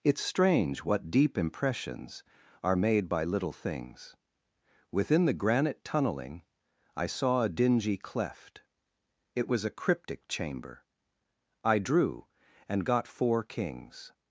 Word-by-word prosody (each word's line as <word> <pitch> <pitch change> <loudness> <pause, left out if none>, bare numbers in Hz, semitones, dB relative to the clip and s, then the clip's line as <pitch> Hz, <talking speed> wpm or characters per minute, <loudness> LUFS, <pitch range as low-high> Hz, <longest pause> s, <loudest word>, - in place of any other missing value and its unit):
It's 145 -1 +3
strange 170 - +3
what 80 - -1
deep 135 -1 +4
impressions 90 - -3 0.4
Are 95 +2 +3
made 105 0 +3
by 80 -2 0
little 90 +2 -1
things. - - -9 0.8
Within 150 - +3
the 150 - +4
granite 125 +9 +1
tunneling 80 - -2 0.5
I - - -1
saw 125 -2 +1
a 110 - +2
dingy 120 -4 +2
cleft; - - -7 0.7
It 120 -1 0
was 120 -4 0
a 110 - -1
cryptic - - -2
chamber. 65 -4 -6 0.8
I 110 -1 +5
drew, 85 -10 +1 0.4
and 100 -1 -1
got 120 -2 +2
four 115 -2 +1
kings. 65 - -8
110 Hz, 125 wpm, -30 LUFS, 85-125 Hz, 0.8 s, I